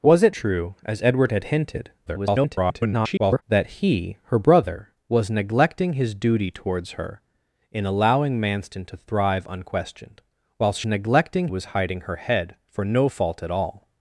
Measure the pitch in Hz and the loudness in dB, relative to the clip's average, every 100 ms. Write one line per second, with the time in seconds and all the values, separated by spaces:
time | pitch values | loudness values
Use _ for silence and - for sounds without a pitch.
0 | 147 175 214 - 104 90 85 - - 110 | 6 6 4 2 -2 -2 -4 -8 -8 2
1 | 120 131 131 104 - 151 147 - - _ | 2 4 2 2 0 -2 -2 -8 -12 _
2 | - 98 101 101 143 - 90 - 110 110 | -10 -4 0 2 2 2 0 0 -2 0
3 | 110 98 98 92 - 101 - - 196 98 | 0 0 2 0 2 0 0 -2 0 0
4 | 90 - _ 117 101 170 - 87 - _ | -2 -12 _ 2 6 4 4 -10 -16 _
5 | _ 117 101 107 101 113 160 - 180 139 | _ 0 0 -2 0 2 2 2 -4 -2
6 | 120 101 117 113 95 - 101 90 87 - | -4 0 0 0 -2 -6 -6 -6 -6 -10
7 | 85 104 _ _ _ _ _ 110 98 98 | -10 -12 _ _ _ _ _ -4 -2 2
8 | 107 135 147 120 104 101 - 95 90 - | 2 2 0 0 -2 -2 -6 -14 -12 -16
9 | - 107 98 95 - 90 90 90 82 - | -6 0 0 0 -4 -12 -6 -6 -6 -14
10 | - - _ _ _ _ 104 - 110 104 | -20 -20 _ _ _ _ -2 0 -2 -2
11 | 104 135 165 185 180 92 - 98 92 92 | 2 2 2 -4 -4 -6 -4 -4 -2 -4
12 | - 85 - 113 82 - _ - 98 120 | -8 -10 -2 -2 -2 -14 _ -6 0 2
13 | 135 - 87 82 85 90 92 - _ _ | 0 0 -4 -4 -6 -4 -4 -10 _ _